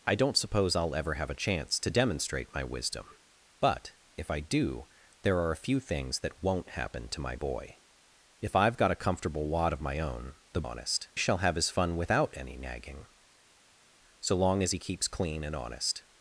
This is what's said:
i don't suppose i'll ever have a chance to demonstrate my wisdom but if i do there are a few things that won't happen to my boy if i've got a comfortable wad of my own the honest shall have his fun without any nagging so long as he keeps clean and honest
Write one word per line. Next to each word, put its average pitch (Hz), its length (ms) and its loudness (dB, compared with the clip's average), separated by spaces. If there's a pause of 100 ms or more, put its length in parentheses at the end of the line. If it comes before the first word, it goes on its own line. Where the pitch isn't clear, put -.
i 98 100 4
don't 131 220 2
suppose 95 380 4
i'll 82 200 2
ever 78 180 0
have 71 160 -2
a 73 60 -4
chance - 440 -2
to - 120 0
demonstrate 78 600 0
my 69 100 -2
wisdom 62 420 -6 (540)
but - 340 0 (240)
if - 140 -6
i 76 80 0
do 73 480 0 (340)
there 95 160 4
are 85 140 2
a - 140 -4
few 131 140 2
things 67 400 -4
that - 220 -6
won't 92 300 0
happen 60 380 -6
to - 120 -6
my 62 140 -4
boy 62 460 -6 (600)
if - 160 -4
i've 110 220 6
got 98 140 4
a - 100 0
comfortable 76 480 0
wad 82 240 2
of 73 80 -4
my 71 180 -2
own 64 360 -4 (180)
the 87 80 0
honest 60 540 -4
shall 104 220 2
have 87 180 2
his 82 140 0
fun 85 260 2
without 110 400 2
any 65 220 -10
nagging 64 480 -10 (1160)
so - 160 2
long 95 260 4
as 90 80 4
he 92 80 -2
keeps - 300 -4
clean 78 360 -2
and 76 120 -4
honest - 480 -6 (160)